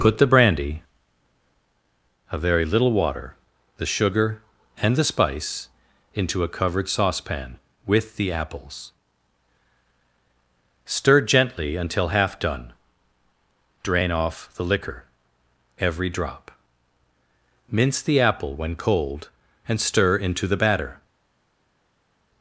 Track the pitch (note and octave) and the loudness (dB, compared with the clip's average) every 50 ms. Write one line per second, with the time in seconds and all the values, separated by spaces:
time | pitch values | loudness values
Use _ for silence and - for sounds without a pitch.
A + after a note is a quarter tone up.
0 | - - A2 - C#3+ B2 C3 B2+ B2 G#2 E2 D2 C#2+ C#2+ D2+ D2+ _ _ _ _ | 4 2 4 4 4 6 8 6 6 6 4 0 -2 -6 -8 -10 _ _ _ _
1 | _ _ _ _ _ _ _ _ _ _ _ _ _ _ _ _ _ _ _ _ | _ _ _ _ _ _ _ _ _ _ _ _ _ _ _ _ _ _ _ _
2 | _ _ _ _ _ _ - D2+ D#2+ F2 F2 E2 E2 D#2+ F#2 A2+ B2 B2 A2+ G2+ | _ _ _ _ _ _ -6 -2 0 2 2 2 2 2 2 2 2 2 2 2
3 | E2+ D2 C2+ B1+ B1 B1+ - _ _ _ _ _ _ _ _ - E2 - - - | 0 0 -2 -6 -12 -14 -18 _ _ _ _ _ _ _ _ -10 -8 -6 -2 0
4 | G#2+ G2+ F#2+ G#2+ G#2+ A2 A2 A2 _ _ _ _ _ _ _ - - G#2+ B2 C#3+ | 0 0 2 0 -2 -2 -4 -10 _ _ _ _ _ _ _ -2 0 2 2 2
5 | D3+ - - - E2 D2+ C2+ D2 - - - - - _ _ _ _ _ _ _ | 0 -2 0 0 0 0 0 -8 -8 -8 -10 -12 -14 _ _ _ _ _ _ _
6 | _ _ _ G#2+ F#2+ F2+ - F#2 F2 E2 - - G2 F2+ E2+ F#2+ F#2+ - - - | _ _ _ -6 -4 -4 -2 -2 -2 -4 -2 -2 -2 -2 0 -2 -4 -4 -2 0
7 | G#2 F#2 F2 - - - F2+ C#2+ C2 B1 B1 - _ _ _ _ _ G2 G2+ A2 | 0 0 -2 -4 -8 -8 -8 -8 -8 -12 -14 -18 _ _ _ _ _ 2 2 2
8 | G#2+ - - - G#2 F#2 E2 E2 D#2 - - C#2 - C#2 - - - - _ _ | 2 -2 -8 -6 -4 -4 -2 -4 -6 -6 -8 -14 -14 -14 -16 -16 -18 -18 _ _
9 | _ _ _ _ _ _ _ _ _ _ _ _ _ _ _ _ _ _ _ _ | _ _ _ _ _ _ _ _ _ _ _ _ _ _ _ _ _ _ _ _
10 | _ _ _ _ _ _ _ _ _ _ _ _ _ _ _ _ _ - - - | _ _ _ _ _ _ _ _ _ _ _ _ _ _ _ _ _ -8 -8 0
11 | - C3+ C#3 C#3+ B2+ G#2+ - C3 C3 B2 - - D#2 D2 D#2 F2+ F2 E2+ - G2+ | 4 6 6 6 4 6 4 4 4 4 -2 -6 -6 -4 -4 -4 -4 -2 0 0
12 | F2+ D#2 D#2 G2+ G2 F2+ - - - E2 C#2+ B1+ B1 B1 - _ _ _ _ _ | 0 2 2 2 2 0 -2 -4 -4 -4 -4 -6 -10 -16 -20 _ _ _ _ _
13 | _ _ _ _ _ _ _ _ _ _ _ _ _ _ _ _ - G2 F2+ F2+ | _ _ _ _ _ _ _ _ _ _ _ _ _ _ _ _ -4 0 0 0
14 | F#2 F2 E2+ E2 D#2+ E2+ - - - - _ - F2+ F2 G2 G2 - - - - | 2 0 0 0 -2 -2 -4 -8 -20 -16 _ -8 -2 0 0 -2 -2 -10 -14 -14
15 | - _ _ _ _ _ _ _ _ _ _ _ _ _ _ - F#2 F2+ D#2+ E2 | -20 _ _ _ _ _ _ _ _ _ _ _ _ _ _ -2 -2 -2 0 -2
16 | F#2 F2+ E2+ F2+ E2 C#2 C2+ - _ - - _ _ _ _ _ _ _ _ _ | -4 -4 -2 -4 -6 -6 -6 -14 _ -20 -20 _ _ _ _ _ _ _ _ _
17 | _ _ _ _ _ _ _ _ _ _ _ _ _ _ A#2 G#2 B2 C3+ C3+ - | _ _ _ _ _ _ _ _ _ _ _ _ _ _ 0 0 2 0 0 -4
18 | - - D3 C3+ B2 A2 G2+ - - C#2+ C#2 D2 D#2+ E2 E2 D#2+ - A2+ G#2 E2+ | -2 0 2 4 4 4 2 0 -6 -8 -6 -6 -6 -6 -6 -2 0 0 2 2
19 | D2 C#2 C#2 D2 - - _ _ _ _ _ _ _ - A2+ A2 - - - A2 | 0 -4 -6 -10 -12 -18 _ _ _ _ _ _ _ -6 -4 -4 -4 0 2 4
20 | G2 F2+ F#2+ G2 G2 F#2 F2 - - F2+ G2+ F#2+ G#2+ G#2+ G2+ E2 D2 C#2 - - | 4 4 2 2 0 -4 -4 -2 -2 -2 0 2 2 2 2 0 -4 -8 -12 -18
21 | _ _ _ _ _ _ _ _ _ _ _ _ _ _ _ _ _ _ _ _ | _ _ _ _ _ _ _ _ _ _ _ _ _ _ _ _ _ _ _ _
22 | _ _ _ _ _ _ _ _ | _ _ _ _ _ _ _ _